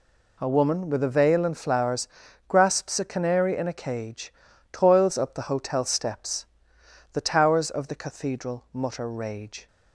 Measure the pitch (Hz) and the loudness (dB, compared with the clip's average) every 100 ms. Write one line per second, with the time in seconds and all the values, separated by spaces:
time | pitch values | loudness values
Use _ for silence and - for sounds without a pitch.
0 | _ _ _ _ 131 139 143 170 180 143 | _ _ _ _ 0 2 2 0 -2 -2
1 | 135 139 147 170 175 156 - 123 123 123 | 0 4 4 4 0 -4 -2 0 0 -2
2 | - - - _ _ 190 190 - - - | -6 -14 -20 _ _ 4 4 2 -4 -6
3 | 185 185 170 180 185 170 175 160 - 120 | -4 -2 0 2 0 -2 -4 -6 -6 -6
4 | 113 117 - _ _ _ _ - 185 185 | -8 -12 -18 _ _ _ _ 2 6 6
5 | 190 - - - - 139 - 135 127 - | 4 0 -4 -6 -4 -4 -2 -4 -2 -4
6 | 120 - - - - _ _ _ _ - | -4 -8 -8 -10 -10 _ _ _ _ -20
7 | _ 147 - 165 156 160 156 - 139 143 | _ -6 0 4 4 2 0 -8 -8 -10
8 | 143 - 143 127 127 120 _ 127 131 - | -10 -8 -6 -6 -8 -10 _ -8 -8 -6
9 | 117 117 110 104 104 - - _ _ | -8 -6 -8 -8 -12 -18 -20 _ _